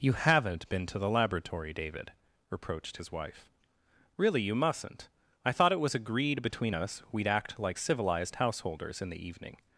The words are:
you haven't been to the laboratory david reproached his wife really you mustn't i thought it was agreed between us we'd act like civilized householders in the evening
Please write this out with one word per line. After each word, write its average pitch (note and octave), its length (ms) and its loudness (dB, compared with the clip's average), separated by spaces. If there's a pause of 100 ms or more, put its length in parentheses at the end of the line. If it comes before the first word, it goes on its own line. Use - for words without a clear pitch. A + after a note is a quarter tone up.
you C3+ 100 6
haven't A2 540 4
been F#2 200 0
to - 100 -6
the G2 140 2
laboratory F2 640 2
david D#2+ 360 -8 (380)
reproached - 480 -6
his - 160 -12
wife - 400 -10 (640)
really F3 260 2
you G#2 140 0
mustn't - 540 -2 (360)
i B2+ 60 4
thought F3+ 220 6
it F3 80 2
was D3 120 2
agreed B2+ 480 0
between A#2 320 -2
us F2+ 300 -4 (100)
we'd G#2 160 0
act G#2 320 0
like F#2+ 200 -2
civilized F#2 600 0
householders F2 640 -2
in F#2 100 -4
the E2+ 140 -8
evening - 340 -12 (200)